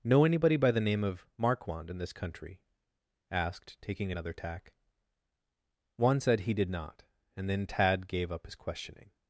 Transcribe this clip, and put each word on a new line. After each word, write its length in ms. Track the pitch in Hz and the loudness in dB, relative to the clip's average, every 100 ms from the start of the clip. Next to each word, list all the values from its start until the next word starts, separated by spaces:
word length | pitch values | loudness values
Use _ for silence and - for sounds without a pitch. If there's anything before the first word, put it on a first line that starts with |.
"Know 220 | 117 135 | 6 6
anybody 320 | 160 165 160 156 | 6 6 4 4
by 140 | 131 | 4
the 100 | 113 | 4
name 220 | 107 104 | 2 2
of 240 | 101 90 _ - | 0 -2 _ -2
Marquand 520 | 117 127 - 80 85 | 0 0 -4 -8 -8
in 80 | 90 | -8
this 160 | 87 | -8
country?" 480 | - 90 - - 95 _ _ _ _ _ _ _ | -6 -8 -8 -16 -18 _ _ _ _ _ _ _
asked, 520 | 92 85 - - - | -2 -2 -6 -20 -14
taking 300 | - 98 98 | -8 -6 -6
another 240 | 87 85 | -6 -8
tack. 420 | 80 85 85 - _ _ _ _ _ _ _ _ _ _ _ _ - | -10 -10 -12 -16 _ _ _ _ _ _ _ _ _ _ _ _ 2
Juan 240 | 120 139 | 2 4
said 240 | 131 110 | 2 2
he 120 | 98 | 2
did 160 | 104 90 | 0 0
not, 360 | 90 78 - _ _ _ - | -2 -8 -14 _ _ _ -8
and 120 | 95 | -2
then 180 | 98 98 | -2 -2
Tad 400 | - 95 92 92 | 2 2 2 -2
gave 240 | 90 87 | -4 -4
up 160 | 82 - | -6 -10
his 100 | - | -10
questioning. 540 | - - - - - _ | -10 -10 -14 -18 -20 _